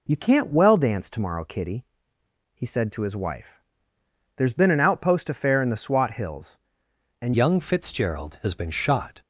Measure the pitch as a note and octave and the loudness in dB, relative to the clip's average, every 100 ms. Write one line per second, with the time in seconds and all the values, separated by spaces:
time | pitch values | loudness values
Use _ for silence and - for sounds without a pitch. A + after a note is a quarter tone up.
0 | - D3 - C#4+ A#3 D3 G3+ G#3+ C3 G2+ | -2 -2 4 2 4 4 6 6 4 0
1 | - - F#2+ E2 D#2 - E2+ A2 _ _ | -4 -4 -4 -4 -6 -6 -6 -6 _ _
2 | _ _ _ _ _ _ A#2+ B2 A2 - | _ _ _ _ _ _ -4 -2 -2 -2
3 | G#2 G2+ F2+ B1+ - - _ _ _ _ | -4 -4 -6 -6 -14 -20 _ _ _ _
4 | _ _ _ - C3 A#2+ F#3+ D3 D#3 - | _ _ _ -2 -2 2 2 4 2 2
5 | F3+ F3+ - C#3 C#3 C3+ B2+ A2 - C3+ | 0 0 -2 -4 0 2 0 -2 0 0
6 | B2+ - F#2 D2 - - _ _ _ _ | 0 -4 -8 -8 -12 -14 _ _ _ _
7 | _ _ B2 A#2 C3+ F3+ - F3+ - - | _ _ 0 2 4 2 0 -2 -2 -2
8 | F#2+ D2+ D2+ - G#2 - E2+ - - C3 | -2 -4 -10 -6 -6 -4 -6 -4 0 0
9 | - - | -2 -16